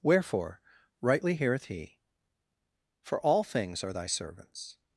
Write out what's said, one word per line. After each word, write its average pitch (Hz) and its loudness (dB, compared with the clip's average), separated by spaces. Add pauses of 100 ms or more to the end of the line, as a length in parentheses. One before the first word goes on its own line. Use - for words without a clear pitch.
Wherefore 127 2 (380)
rightly 156 2
heareth 135 0
He, 82 -10 (1000)
For - -4
all 180 4
things 92 -4
are 95 -6
Thy 87 -6
servants. - -10 (180)